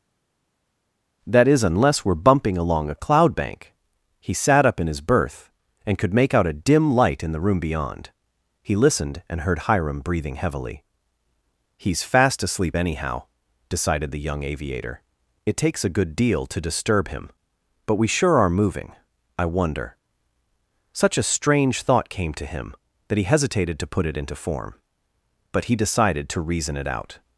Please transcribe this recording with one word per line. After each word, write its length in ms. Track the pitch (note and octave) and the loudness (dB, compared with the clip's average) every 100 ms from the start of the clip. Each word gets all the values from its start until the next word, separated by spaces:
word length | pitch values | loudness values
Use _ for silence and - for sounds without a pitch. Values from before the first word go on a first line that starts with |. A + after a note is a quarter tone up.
| _ _ _ _ _ _ _ _ _ _ _ _ - | _ _ _ _ _ _ _ _ _ _ _ _ 2
That 220 | A#2+ B2 | 6 6
is 160 | C#3+ | 6
unless 400 | G#2 F2 C#3 - | 4 4 4 2
we're 120 | G2+ E2+ | 0 2
bumping 420 | A2+ C#3 A2+ F2+ | 4 4 2 0
along 320 | E2+ D#2+ D2+ | 0 0 -2
a 60 | D2 | -8
cloud 400 | - D3+ E3 E2 | 2 4 4 2
bank." 380 | B1+ G1+ - _ _ _ _ _ | -6 -10 -20 _ _ _ _ _
He 140 | - | -6
sat 320 | F#2 - C#3 C3 | -2 4 6 4
up 140 | - | 2
in 80 | E2 | -4
his 140 | D2 | -4
berth, 480 | D2 B2 C2 - - _ _ _ - | 0 0 0 -6 -20 _ _ _ -6
and 120 | G2 | -2
could 160 | F#2+ | 0
make 200 | A2 C3+ | 2 2
out 140 | B2 E2+ | 2 2
a 140 | D2+ | 0
dim 320 | C3 D#3 D#3 | 4 4 4
light 300 | B2 A2 C#2 | 4 2 0
in 80 | E2 | -6
the 80 | D#2 | -2
room 200 | G2 F#2 | 0 0
beyond. 520 | D#2+ D#2+ C2+ G1+ - _ _ _ _ _ | -2 -4 -6 -10 -18 _ _ _ _ _
He 140 | - G2+ | -4 2
listened 480 | C#3+ - D2 C#2 _ | 2 2 -6 -8 _
and 140 | E2 | -4
heard 180 | D#2 D#2+ | -2 -2
Hiram 400 | - G#2+ D2+ C#2+ | 0 0 0 -6
breathing 360 | C#2 F2 D2 C2 | -4 -4 -4 -6
heavily. 480 | F2 C#2+ B1 - _ _ _ _ _ _ _ _ _ _ | -6 -6 -10 -12 _ _ _ _ _ _ _ _ _ _
"He's 260 | G2+ E2 | -4 -4
fast 400 | - B2+ C3 - | 2 4 4 2
asleep, 340 | F2+ - F2 | -4 -2 -2
anyhow," 480 | F2 F2 D2 C#2 A#1+ - _ _ _ _ | 0 -2 -4 -6 -8 -12 _ _ _ _
decided 420 | F2+ - D2+ D2 | -4 -2 -2 -2
the 80 | D2 | -6
young 240 | D2 D2 | -6 -6
aviator. 580 | C#2+ D2 C#2+ B1 A#1 - _ _ _ _ | -6 -6 -6 -8 -8 -14 _ _ _ _
"It 100 | - | -6
takes 300 | - D#3+ - | -2 -2 -2
a 100 | G2+ | -2
good 200 | E2+ F2 | 0 -2
deal 320 | D2+ A#2+ E2+ C2+ | 0 0 0 -4
to 140 | - | -6
disturb 480 | D#2+ - - G#2 E2+ | -6 -4 0 0 0
him. 220 | A#1+ G1+ _ _ _ _ _ - | -8 -12 _ _ _ _ _ -4
But 80 | |
we 120 | G#2+ A2+ | 0 2
sure 320 | - F3+ D3 | 2 4 4
are 100 | F#2 | 4
moving. 440 | F2+ G#2 - - - _ _ _ - | 4 0 -2 -14 -20 _ _ _ -4
I 80 | |
wonder,?" 520 | F2 F2 E2+ D2 A#1 _ _ _ _ _ _ _ _ _ _ | -2 0 0 -2 -8 _ _ _ _ _ _ _ _ _ _
Such 240 | - G3 - | 0 0 0
a 60 | |
strange 600 | - - D3 C#3+ C3+ A#2 | -2 -2 2 2 2 0
thought 260 | - B2 - | 0 0 0
came 240 | - E2 | -6 -6
to 100 | D2 | -6
him 300 | D2 D2+ G#1+ - _ _ _ | -10 -10 -10 -16 _ _ _
that 100 | G#2 | -2
he 80 | |
hesitated 540 | F#2 D3+ C#3 A2 E2+ D#2+ | 2 0 2 -2 -2 -4
to 80 | - | -4
put 180 | - | -4
it 120 | D#2+ D2 | -4 -4
into 180 | C#2+ | -8
form. 400 | D2 - C#2 G#1 - _ _ _ _ _ _ _ | -8 -6 -6 -8 -16 _ _ _ _ _ _ _
But 120 | F#2 | -6
he 100 | - | -2
decided 540 | A#2 G#2+ - G#2+ D2 D2 | 0 0 2 2 0 -4
to 120 | F#2 | -6
reason 360 | D#2+ E2+ D#2 C#2+ | -2 -4 -4 -6
it 100 | C#2 | -6
out. 320 | A#1+ - - _ | -8 -10 -20 _